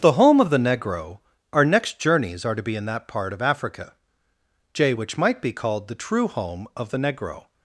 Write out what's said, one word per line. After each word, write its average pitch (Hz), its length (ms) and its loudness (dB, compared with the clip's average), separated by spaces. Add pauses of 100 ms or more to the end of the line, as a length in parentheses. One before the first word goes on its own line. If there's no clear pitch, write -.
THE 160 120 6
HOME 269 280 8
OF 196 80 2
THE 147 80 4
NEGRO 101 600 -2 (340)
OUR 147 100 4
next 180 360 2
journeys 120 480 0
are 110 100 0
to 107 60 -4
be 110 140 -4
in 104 100 -6
that 110 200 -6
part 98 280 -6
of 98 80 -8
Africa 123 500 -4 (800)
j 139 220 2
which 110 260 -6
might 220 240 0
be 120 100 -2
called 107 380 -4
the 117 60 -10
true 226 340 -2
home 90 480 -6
of 113 140 -8
the 135 80 -4
negro. 123 480 -6 (200)